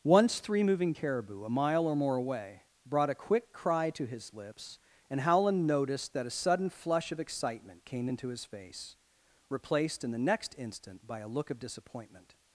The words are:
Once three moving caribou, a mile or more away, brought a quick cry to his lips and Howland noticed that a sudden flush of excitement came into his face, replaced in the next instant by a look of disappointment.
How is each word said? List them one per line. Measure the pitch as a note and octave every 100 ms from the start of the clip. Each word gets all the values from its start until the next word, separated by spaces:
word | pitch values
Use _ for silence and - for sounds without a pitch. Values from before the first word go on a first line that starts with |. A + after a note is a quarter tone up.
Once | D3 F#3+ A#3 -
three | - G#3
moving | G3+ F#3+ F3
caribou, | D3+ D3+ C3 G#2 G2+
a | G#2+
mile | B2 D3 D#3+
or | E3
more | D3 C#3
away, | B2+ B2+ B2+ G2 G#2 _ _
brought | B2 D3 D3
a |
quick | C3+ - A3+ -
cry | - F3+ E3 D#3+
to | -
his | B2 A#2 -
lips | G#2+ G2+ - - - _ _ _
and | C3+
Howland | D3+ F3+ G3+ F#3+
noticed | D#3 D3 C3+ C3+ -
that | C#3 B2
a |
sudden | - F#3 F3+ F#3
flush | - E3 E3 -
of | D#3+
excitement | D#3+ - B2+ A2+ G2 F2
came | - B2 B2
into | B2+ B2+
his | A#2+
face, | - G#2 F#2 - - - _ _ _ _ _
replaced | C3+ - D3+ D#3 -
in | B2
the | A#2
next | C#3 A3 - -
instant | A#2+ - - F#2 A2+
by | A2+
a | G#2+
look | B2+ D3+
of | B2
disappointment. | A#2 - - B2 G#2+ F#2 - _ _